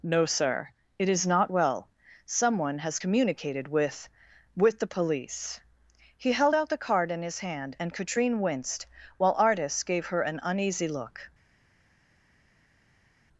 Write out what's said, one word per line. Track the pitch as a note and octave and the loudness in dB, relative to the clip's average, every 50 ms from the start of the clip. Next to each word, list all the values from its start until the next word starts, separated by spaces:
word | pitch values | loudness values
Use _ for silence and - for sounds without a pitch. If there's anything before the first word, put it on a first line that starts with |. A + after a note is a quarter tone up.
| - | -2
"No, | E3+ E3 E3 E3 | 2 2 2 2
sir, | D#3 - - D#3 C3 B2 - - - _ _ _ _ _ | 2 2 0 2 0 0 -2 -6 -8 _ _ _ _ _
it | - F#3+ | -2 2
is | F#3 F#3+ F3 F#3 | 2 2 2 2
not | F3+ F3+ F3+ G3 - | 2 4 4 4 2
well. | F#3 F3+ E3 C#3 B2 G2 - _ _ _ _ - - - _ | 2 2 4 4 2 0 -6 _ _ _ _ -20 -20 -20 _
Someone | - - - A#3+ A#3+ A3+ F#3+ D3+ C#3+ C#3+ D3 | -6 -2 2 2 2 2 2 0 -2 -2 -2
has | D#3 D#3+ D3+ - | -4 -4 -4 -2
communicated | - F#3 G3 B3 C4 G3+ D3+ - - C#3+ C3+ C3+ C3 | -2 2 2 4 4 2 0 -2 -6 -6 -6 -6 -6
with | C#3+ D3 D#3 D3 C#3 - - - - _ _ - - - - _ _ _ | 0 2 2 2 2 -2 -8 -18 -20 _ _ -20 -20 -20 -20 _ _ _
with | F3+ G3 A3+ A3 - | 4 4 4 4 2
the | A3+ | -6
police." | - - F#3+ E3+ D#3+ D#3 C3 B2 - - - - - - - _ _ _ _ _ _ _ _ - - _ | -4 -2 -2 0 0 0 -2 -4 -10 -12 -12 -10 -12 -12 -14 _ _ _ _ _ _ _ _ -20 -20 _
He | _ - C4 | _ -2 0
held | A#3+ A#3 C#4+ D4 | 2 4 4 4
out | D4+ D#4 D#4 | 4 2 0
the | - D#4 - - | 0 -4 -6 0
card | - A3 F#3 E3+ E3+ | 0 2 2 2 0
in | F3 E3+ | -2 -4
his | E3+ E3+ E3+ - | -4 -6 -8 -6
hand, | - F3+ D#3+ C#3+ C#3 C#3 - - | -6 -6 -6 -6 -8 -10 -8 -6
and | F3 E3+ - | -8 -6 -6
Katrine | - F#3+ - - A#3+ A#3+ B3 A#3+ A3 | -6 -8 -4 -2 0 0 0 0 0
winced, | G3 F3 D3 C3 B2+ - - - - - - - - - - _ | 0 0 -2 -2 -6 -8 -10 -10 -12 -16 -20 -20 -20 -20 -2 _
while | F#3 F#3+ - | 2 2 4
Artis | - G#3+ A3+ A3 F3+ D#3 C#3+ - - - | 4 4 4 4 2 -2 -4 -4 -6 -2
gave | - F3+ F3 D#3+ | -2 -2 -2 -2
her | - F3+ F3 - | -2 -2 -2 0
an | D3 D#3 D3+ - | -2 -4 -4 -4
uneasy | F3 F#3 G3 G3 G3 F3+ - F3 D#3 | -4 -2 0 -2 -2 -2 -2 -4 -4
look. | D3+ C#3 A#2 A#2 _ - - - _ _ _ _ _ _ _ _ _ _ _ _ _ _ _ _ _ _ _ _ _ _ _ _ _ _ _ _ _ _ _ _ _ _ _ _ _ _ _ _ _ | -4 -6 -8 -10 _ -20 -20 -20 _ _ _ _ _ _ _ _ _ _ _ _ _ _ _ _ _ _ _ _ _ _ _ _ _ _ _ _ _ _ _ _ _ _ _ _ _ _ _ _ _